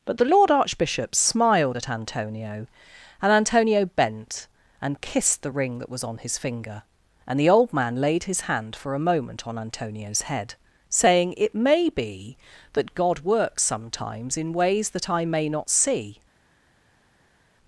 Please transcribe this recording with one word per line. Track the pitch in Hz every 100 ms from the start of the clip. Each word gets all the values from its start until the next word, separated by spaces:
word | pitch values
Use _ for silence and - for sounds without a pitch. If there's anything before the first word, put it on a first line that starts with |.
But | - 254
the |
lord | 247 381 392
Archbishop | 285 - - 160 - 113
smiled | - - 226 233 196 139
at | 120 139
Antonio, | 113 107 131 107 110 110 107 110 _ - - - -
and | 196
Antonio | 214 214 233 220 208
bent | 190 - 117 110 110 - - _ _ _
and | 139 143
kissed | - 269 - -
the | 147
ring | 139 131 120
that | -
was | 127
on | 117 113
his | 117 -
finger; | 139 120 107 104 _ _ _ _ -
and | 135
the | 151
old | 214 240
man | 151 120 123
laid | 143 165
his | 196 185
hand | - 131 110 -
for | 143
a | 139
moment | 165 170 120 113 117
on | 113
Antonio's | 110 - 110 107 104 107
head, | - 131 101 - _ _ _
saying, | - 220 180 180 -
"It | 208 208
may | 254 320 339
be | - 110 95 104 - - - -
that | 147 -
God | - 180 151
works | 165 226 180 -
sometimes | - 110 113 - 110 110 123 160
in | 160
ways | 170 180 202 214
that | 185 -
I | 170 165
may | 160 151
not | 151 -
see." | - - 214 104 104 _ _ _ _ _ _ _ _ _ _ _ _ _ _